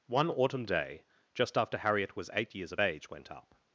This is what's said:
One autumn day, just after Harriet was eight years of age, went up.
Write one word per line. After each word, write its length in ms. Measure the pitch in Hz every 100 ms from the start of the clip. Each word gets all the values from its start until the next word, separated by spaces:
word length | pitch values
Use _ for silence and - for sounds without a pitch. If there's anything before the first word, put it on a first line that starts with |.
| -
One 220 | 127 165
autumn 360 | 127 131 127
day, 400 | 107 85 69 71 _ _ _
just 220 | - 120 -
after 200 | 110 101
Harriet 380 | 107 104 95
was 160 | - 87
eight 220 | 104 117
years 160 | 95 82
of 100 | 87
age, 300 | 101 76 -
went 220 | 76 -
up. 260 | 73 _ _ _